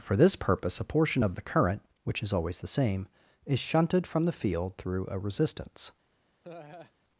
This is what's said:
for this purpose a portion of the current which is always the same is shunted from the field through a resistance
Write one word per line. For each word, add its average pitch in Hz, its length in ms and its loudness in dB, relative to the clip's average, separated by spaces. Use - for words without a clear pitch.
for 101 160 0
this 170 180 8
purpose - 440 0
a - 40 -4
portion 147 400 2
of 95 140 2
the 107 60 -8
current 101 400 2
which - 180 -2
is 104 80 -2
always 85 280 -2
the - 120 -4
same 101 380 0
is 135 140 0
shunted 175 480 2
from 160 160 -2
the 170 80 2
field 92 460 -2
through 92 340 -4
a 95 80 -4
resistance - 720 -4